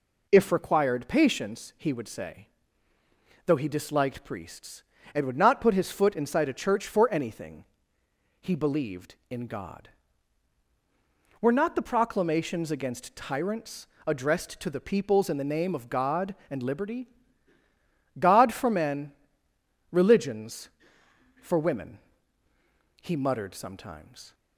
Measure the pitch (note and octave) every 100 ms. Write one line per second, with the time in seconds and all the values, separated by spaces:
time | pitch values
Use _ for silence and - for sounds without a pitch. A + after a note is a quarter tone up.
0 | _ _ _ G3 - E3 - D#3+ C#3 B2
1 | - C4+ D4 - G#2+ A#2 - _ D#3+ A#2+
2 | G#2 - F2 - - _ _ _ _ _
3 | _ _ _ _ - D#3 D3 D3 - D3
4 | C#3 - - A2+ E2+ - - - _ _
5 | - D3 C3+ B2+ G#3 C4+ A#3 F#3+ E3+ -
6 | G3+ E3+ C#3 E3 C#3+ B2+ - G3 - G#3+
7 | B3 E3 A#2+ - D#2+ D#2+ - _ _ _
8 | _ _ _ _ - E3 D3 D3 A#2 F2+
9 | - - _ A#2+ A#2+ A2 F2 D2+ - _
10 | _ _ _ _ _ _ _ _ _ _
11 | _ _ _ _ A3+ A#3+ E4 - - A#3
12 | A3+ G#3 E3+ D#3+ D#3+ F3 D#3+ D3 C3 A#2+
13 | - - - C#3 F3+ A3+ - - - _
14 | - D3+ C3 E3+ - - F3 C3 - G3
15 | G3 G3 F#3+ C#3+ C#3 D#3 F3+ D#3 A#2+ C3
16 | C3+ D#3+ F#3+ - - C#3 B2 C#3 G3+ A#3+
17 | A#3+ _ _ _ _ _ _ _ _ _
18 | _ C3+ F3+ G#3 B3 - B3 G3 D3 C#3+
19 | D3 _ _ _ _ _ _ _ _ F3
20 | F#3+ A3+ C#3 A2 A2 - - _ _ _
21 | _ _ _ _ - E3+ D#3+ B2 E2 G#2
22 | _ _ _ _ _ _ _ _ _ _
23 | - D#3+ C3+ A#2+ G2 - F#2 F#2+ G#2+ D#2
24 | - - - _ _